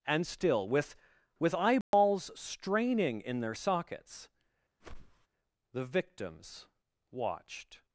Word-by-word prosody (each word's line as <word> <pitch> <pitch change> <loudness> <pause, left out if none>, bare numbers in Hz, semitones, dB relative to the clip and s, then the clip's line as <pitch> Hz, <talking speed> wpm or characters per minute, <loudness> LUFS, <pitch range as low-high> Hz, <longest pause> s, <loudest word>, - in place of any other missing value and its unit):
And 150 +4 +2
still, 165 - +1
with 145 +3 0 0.4
with 170 +3 +2
eyeballs 205 -5 +4
straining 205 - 0
in 125 +4 -5
their 110 -1 -4
sockets, 175 - -4 1.4
the 130 +1 -5
victims 130 - -6 0.4
watched. - - -7
175 Hz, 90 wpm, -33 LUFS, 125-200 Hz, 1.4 s, eyeballs